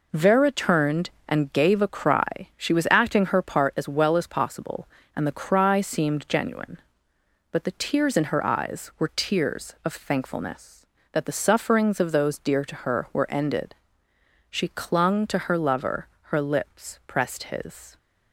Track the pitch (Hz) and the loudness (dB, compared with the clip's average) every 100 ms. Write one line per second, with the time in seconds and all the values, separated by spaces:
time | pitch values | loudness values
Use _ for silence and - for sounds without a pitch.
0 | _ 160 185 240 285 - - 170 147 160 | _ 2 6 6 4 2 2 4 4 0
1 | 175 _ - 151 143 139 160 202 202 - | -4 _ -2 0 0 2 4 4 0 0
2 | 151 135 - - - _ - 170 165 202 | 2 2 0 -6 -14 _ 0 0 4 2
3 | 226 214 190 190 - 151 139 - - 143 | 4 2 2 0 0 0 2 0 -4 0
4 | 151 170 - - 123 - - - - _ | 2 2 -2 -4 -4 -6 -10 -12 -12 _
5 | _ - 147 - - 190 190 196 196 - | _ -4 -4 -4 0 2 4 2 0 -2
6 | 151 147 - 151 - - - - _ _ | -2 -2 -2 -2 -2 -10 -14 -16 _ _
7 | _ _ _ _ _ 165 - - - 285 | _ _ _ _ _ -4 -4 -8 -2 0
8 | 294 180 151 147 - 113 69 - - _ | 2 0 0 0 0 -2 -4 -10 -14 _
9 | 160 - - 190 143 - - - 165 - | -4 -4 -2 0 0 -4 -14 -8 -8 -8
10 | - 139 - - 92 - - - _ _ | -4 -4 -2 -8 -8 -10 -18 -20 _ _
11 | _ 160 - - - 226 - 220 214 196 | _ -4 -4 -2 2 2 4 2 2 2
12 | 170 156 147 147 - 139 139 156 - 117 | 2 2 2 -2 0 0 -2 -8 -4 -4
13 | - - 135 143 147 113 - - _ _ | -2 -4 -2 -2 -2 -2 -6 -18 _ _
14 | _ _ _ _ _ - 175 - - 175 | _ _ _ _ _ -6 -6 -8 -2 2
15 | 180 208 214 185 - 175 151 131 - - | 2 2 -2 -4 -2 0 0 -2 -2 -6
16 | - _ - 156 143 147 - _ - - | -10 _ -4 -4 0 -2 -4 _ -20 -18
17 | - 143 127 - - - - - - _ | -6 -4 -4 -6 -10 -10 -10 -16 -20 _
18 | _ _ _ | _ _ _